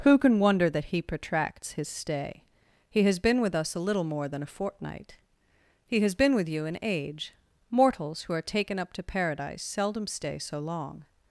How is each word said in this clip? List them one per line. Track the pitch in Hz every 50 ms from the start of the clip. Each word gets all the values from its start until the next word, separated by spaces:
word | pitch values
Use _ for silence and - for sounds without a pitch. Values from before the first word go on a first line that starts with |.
| -
Who | 285 285
can | 269 - 262 226 208
wonder | 202 202 196 185 175 165
that | 151 151 -
he | - - 170
protracts | - - 165 151 - - 175 156 151 - - - - - -
his | - 147
stay?" | - - - - - 156 143 143 - - - _ _ _ _ _ _ _ _ _ _
"He | _ 220 196
has | 202 190 175
been | - 226 247 254
with | 233 196 175
us | 160 156 - -
a | 175
little | 170 196 208 196 170
more | 156 151 147 143
than | 139 139 143
a | 143
fortnight." | - - - 196 196 - _ 160 147 - - 208 - - _ _ _ _ _ _ _ _ _ _ _ _ _ _
"He | _ 247 220
has | 214 208 185
been | - 269 277 269
with | 220 175 160
you | 156 156 156
an | 156 170 -
age. | - 226 196 156 139 147 151 156 - - _ _ _ _ _ _ _ _
Mortals | 240 247 262 262 247 - 156 147 165 - -
who | - 170
are | 160
taken | - - - 214 202 - 202 190
up | 175 - -
to | - 180
Paradise | - - 196 180 165 147 - 143 143 - -
seldom | - - - 208 202 208 208 220 208
stay | - - - - 147 147 147
so | - - - 147
long. | 147 160 170 165 147 143 - - 151 _ _ _ _ _